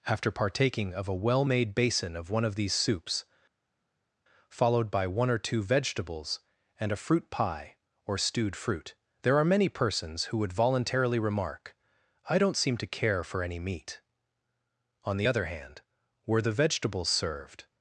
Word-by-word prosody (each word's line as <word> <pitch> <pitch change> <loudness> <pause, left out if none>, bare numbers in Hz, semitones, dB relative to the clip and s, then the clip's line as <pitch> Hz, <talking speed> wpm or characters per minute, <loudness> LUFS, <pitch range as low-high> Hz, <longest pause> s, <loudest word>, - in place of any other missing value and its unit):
After - - 0
partaking 120 -8 0
of 100 +1 -6
a 95 - -2
well 120 +8 +2
made 125 -6 +2
basin 110 -8 +2
of 85 +3 -10
one 115 +1 +1
of 110 -3 -2
these 100 -4 -1
soups, - - +1 1.2
followed 120 -3 +2
by 95 -2 +1
one 120 +7 +1
or 120 -2 +2
two 110 +2 -2
vegetables 95 - -1 0.4
and 110 -1 -2
a 105 - -1
fruit 165 +7 0
pie 85 -11 -3 0.3
or - - -2
stewed 105 -7 0
fruit, - - -5 0.3
there 135 +4 +5
are 150 - +5
many 190 +3 +5
persons 85 - -1
who 115 - -4
would 105 -3 -2
voluntarily 125 +2 +2
remark, 105 -7 -3 0.5
"I 175 - +4
don't 195 -2 +3
seem 130 -4 +2
to - - -5
care 100 -7 0
for 90 +2 -4
any 90 -1 -5
meat." 90 -1 -8 1.0
On 100 - -2
the 100 +5 +2
other 120 -5 +3
hand, 80 -5 -10 0.4
were 110 +1 +2
the 115 - 0
vegetables 110 - +1
served - - -1
110 Hz, 165 wpm, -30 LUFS, 95-125 Hz, 1.2 s, there